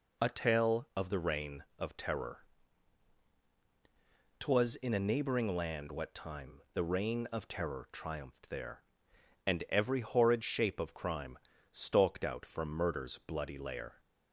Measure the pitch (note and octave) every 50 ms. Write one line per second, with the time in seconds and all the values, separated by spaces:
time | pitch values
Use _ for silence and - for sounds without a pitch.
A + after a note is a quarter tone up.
0 | _ _ _ _ A#2+ A#2+ - - - B2 A2+ A2+ A2+ A2+ A2+ A#2 C3 _ _ G2
1 | G2 F#2 G2+ F#2 E2 E2 D#2 D2 D2 D2 C#2+ C#2+ - _ _ - E2+ D#2 - -
2 | - - D#2 C#2+ B1 A#1+ A#1+ - - _ _ _ _ _ _ _ _ _ _ _
3 | _ _ _ _ _ _ _ _ _ _ _ _ _ _ _ _ _ _ _ _
4 | _ _ _ _ _ _ _ _ - - C3+ B2 B2 A#2+ A#2 - - B2 A2+ G2
5 | G2 G2+ A#2 C#3+ C#3+ C#3 B2+ B2 A#2 G#2 F2+ F2 E2+ E2 D#2+ D2+ D2 D2 C#2+ D#2+
6 | D#2+ - _ - - E2 D2+ D2 C#2 C2+ - C#2 - _ _ F#2+ F2 E2 F2+ F#2
7 | G#2 A2+ A#2 A#2+ A#2+ - - A2 - _ - - F2 D2+ C#2 C2 - _ - -
8 | - D#2+ D#2 D2+ C#2 C2 - - - _ - C#2 B1 A#1 A#2 - _ _ _ _
9 | _ _ _ - _ _ _ _ _ F#2+ F2+ E2 - - - G#2 G#2+ A#2+ C3 C3
10 | A2+ - - B2 A#2 A#2 A#2+ A#2 - - - - A#2 G2 - - E2 D2+ - -
11 | - F2+ D#2+ D2+ C#2 C2 B1+ - _ _ _ _ _ _ - - - - - G#2
12 | F#2+ F2 - - - D2+ B1+ B1+ - - - - D#2+ D2+ D2+ D#2+ F2 E2+ D#2 C#2
13 | C2 B1 - - _ - E2 D2+ D2 D#2 C#2+ C2+ C#2 C2+ B1+ A#1+ A1+ A#1 - _
14 | _ _ _ _ _ _